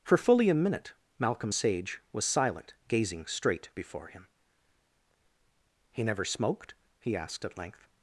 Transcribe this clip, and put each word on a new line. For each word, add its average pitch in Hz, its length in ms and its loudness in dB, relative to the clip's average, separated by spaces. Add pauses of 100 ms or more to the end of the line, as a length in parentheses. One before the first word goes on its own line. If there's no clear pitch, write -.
For - 140 6
fully 240 320 6
a 170 60 4
minute 170 380 -2 (260)
Malcolm 117 340 -2
Sage 92 500 -2 (120)
was 107 120 -2
silent, 123 480 0 (140)
gazing 90 400 -2
straight - 480 -2
before 82 320 -10
him. 92 220 -20 (1600)
"He 117 140 -2
never 101 180 0
smoked?" - 520 -4 (260)
he 107 160 -4
asked - 260 -8
at - 140 -10
length. 90 320 -16 (140)